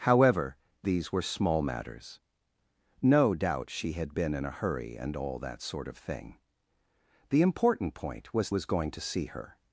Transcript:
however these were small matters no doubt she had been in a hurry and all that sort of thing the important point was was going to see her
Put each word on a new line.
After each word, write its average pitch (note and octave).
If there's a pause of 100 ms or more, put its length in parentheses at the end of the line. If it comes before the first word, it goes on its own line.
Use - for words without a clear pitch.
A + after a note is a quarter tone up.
however B2 (240)
these F2+
were F#2
small E2
matters A#1 (840)
no B2+
doubt D#2
she -
had D#2
been D#2+
in C#2
a C2+
hurry B1
and C#2
all C#2
that B1
sort C#2+
of B1+
thing - (920)
the D3
important F#3
point -
was A2
was G2
going D#2+
to -
see D#2+
her - (140)